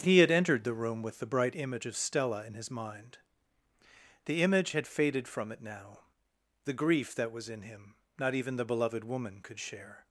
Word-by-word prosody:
He 185 0 +9
had 165 -2 +10
entered 165 -8 +5
the 120 - -1
room 115 0 -4
with 110 - -8
the - - -5
bright 125 +1 +1
image 130 -6 -5
of 120 - -7
Stella 120 -8 0
in 110 -1 -13
his 115 +2 -9
mind. 110 -1 -10 1.1
The 155 +3 0
image 185 0 +5
had 150 -2 -1
faded 145 -5 +1
from 110 - -6
it 115 - -13
now 100 -2 -13 0.7
the 140 - -2
grief 150 -1 +2
that 115 - -2
was 115 0 -9
in 110 -3 -11
him 105 -1 -17 0.3
not 130 0 +1
even 130 0 -2
the 120 -1 -2
beloved 115 -1 -1
woman 115 -4 -6
could - - -14
share. - - -10
120 Hz, 200 wpm, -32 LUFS, 110-140 Hz, 1.1 s, had